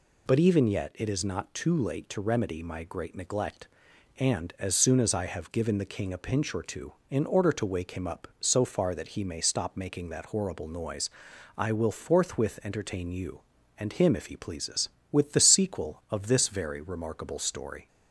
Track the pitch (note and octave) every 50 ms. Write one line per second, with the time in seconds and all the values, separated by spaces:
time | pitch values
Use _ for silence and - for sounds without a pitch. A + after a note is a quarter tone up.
0 | _ _ _ _ _ - B2+ C#3+ E3+ F#3 F3 D#3+ B2 G#2+ G2 E2+ C#2+ - _ -
1 | A2+ G#2+ G2+ F#2 G2+ G2+ F#2 G2 - _ _ - - D#3+ F3 D#3+ A2+ E2+ D2 F2
2 | - _ - A2 F#2+ G#2+ A#2 A#2+ A2 - D#2+ D#2+ E2 E2+ D#2+ E2 E2 - - F2+
3 | D#2+ E2 - F#2 F2 - G2+ G#2 G2+ D#2 - _ - _ _ _ _ - - -
4 | _ _ _ - B2 C3 A#2+ F2 E2+ F2+ - - G2+ G2 F#2+ - - C3 B2+ B2+
5 | A#2 G2+ - F2+ F2+ F2 - F2 D#2+ - - A2+ A2 A#2 G#2 G2+ G2 - - -
6 | G#2 F#2 F#2 F2+ - - C3 D#3 C#3+ - - F2 D#2 - - D2+ C2+ C#2 - _
7 | _ _ C#3 C3+ D#3 - - F#3 F3+ E3+ - - - F#2+ F#2 F2+ F2+ - - G2+
8 | F#2 F2 D#2+ - - - _ _ - - - B2+ B2+ - - - F#2+ F2+ F2+ D#2+
9 | E2 - - G#2+ G2+ F#2 E2+ E2 - - - A#2+ F2+ F2+ _ G2 F#2+ F2+ - F#2
10 | F2 E2+ D#2 D#2+ - - - G#2+ G#2 F#2 E2 - D#2+ D#2 D#2+ F2 E2 D2 C#2 C#2
11 | - - - - - - - - - - _ - G2+ A2 A2 G#2+ A2+ A2 - -
12 | - - E3 F3+ F3+ - - - A2+ G2+ - - - G#2 G2 G#2+ G2 - - F#2
13 | F2 F2 F2+ F#2 F#2 D2 C2+ - _ _ _ _ _ _ _ - G#2+ G#2+ - -
14 | F3+ E3+ A2+ E2 - - C#2 - - - D#2+ C#2+ - - - - - - _ _
15 | _ _ - D3 D3 - - - - - - - F#3+ F#3 - - D#2+ D2+ D2+ -
16 | _ _ A2 G#2 G2 G#2+ B2+ B2+ - - G2+ G2 E2+ D2+ C#2+ C#2+ D2+ F2+ F2+ E2+
17 | E2+ D#2+ D#2+ - - - - D2 - - - C#2+ C2+ C#2 C#2+ C#2+ - _ _ _
18 | _ _